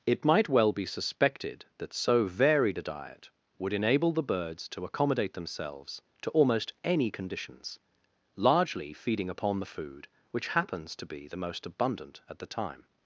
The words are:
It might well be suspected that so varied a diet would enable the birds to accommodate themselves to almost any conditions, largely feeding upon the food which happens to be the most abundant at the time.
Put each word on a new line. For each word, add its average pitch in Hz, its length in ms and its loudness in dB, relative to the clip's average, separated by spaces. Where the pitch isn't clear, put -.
It 120 180 2
might 175 240 4
well 113 220 6
be 95 160 -4
suspected - 760 -2
that - 160 -10
so 120 320 4
varied 107 540 2
a - 20 -6
diet 71 480 -10
would 95 120 -2
enable 123 400 2
the 156 120 0
birds 87 460 -4
to 92 140 -8
accommodate 123 520 0
themselves 73 680 -8
to 147 80 -4
almost 127 420 4
any 151 280 0
conditions, 90 640 -10
largely 110 580 2
feeding 101 360 -2
upon 101 300 -2
the 95 60 -4
food 71 420 -10
which - 180 -4
happens 87 460 -2
to - 100 -10
be 73 220 -10
the 85 100 -8
most 87 300 -6
abundant 87 600 -4
at 82 120 -14
the 90 80 -10
time. 73 380 -8